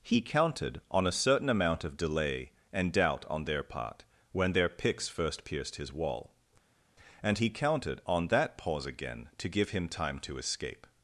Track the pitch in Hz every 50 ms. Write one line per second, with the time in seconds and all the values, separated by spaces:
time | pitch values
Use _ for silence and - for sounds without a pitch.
0 | _ - 120 120 110 - - 147 160 165 147 - - 62 - 82 _ _ - 95
1 | 95 90 87 - - 131 139 135 - 139 117 101 90 82 82 76 - 80 69 -
2 | 87 80 78 78 76 71 65 64 64 - _ _ _ _ - 98 92 90 80 98
3 | 90 80 69 69 - - 76 78 76 67 76 71 67 - - 65 60 55 - -
4 | - _ _ _ _ _ - 92 92 92 87 92 87 85 - - - 120 - -
5 | - - - - 82 78 - - _ - 78 73 64 - - - 73 65 67 76
6 | 82 73 62 58 - - _ _ _ _ _ _ _ _ _ _ _ _ _ -
7 | - - - - - 104 104 107 117 113 113 - 151 147 156 87 - 80 65 -
8 | _ - 90 85 85 82 110 127 156 - - - - 90 78 73 67 69 64 -
9 | - 64 60 58 57 - _ - - 92 87 101 104 - - 95 87 80 - -
10 | 82 71 69 69 - - 71 65 67 - - - - 60 - _ - _ _ _